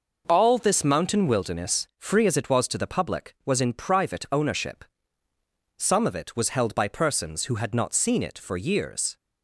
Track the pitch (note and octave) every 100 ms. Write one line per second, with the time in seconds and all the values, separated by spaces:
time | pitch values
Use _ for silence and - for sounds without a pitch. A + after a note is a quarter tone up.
0 | _ _ - E3+ A#3 B3 G#3 F#3 C#3+ C#3+
1 | F3 G#3 F3+ G#2+ F2+ E2+ F2+ - - _
2 | - G#3 G#3+ C#3+ - B2+ - G2+ G2 -
3 | E3+ D2 - _ - B2+ B2 A#2+ - F#3+
4 | F3 F2+ - C#3 D3+ - - - - _
5 | _ _ _ _ _ _ _ _ - F#3+
6 | G#3 F2 - - A2 C3+ A#2 A2 G#2 -
7 | D#3+ - D#2+ D#2 - A2 A2+ A#2 G2+ -
8 | - A#3 E2 - - F2+ A#2 G3 C#2+ G1+
9 | - - _ _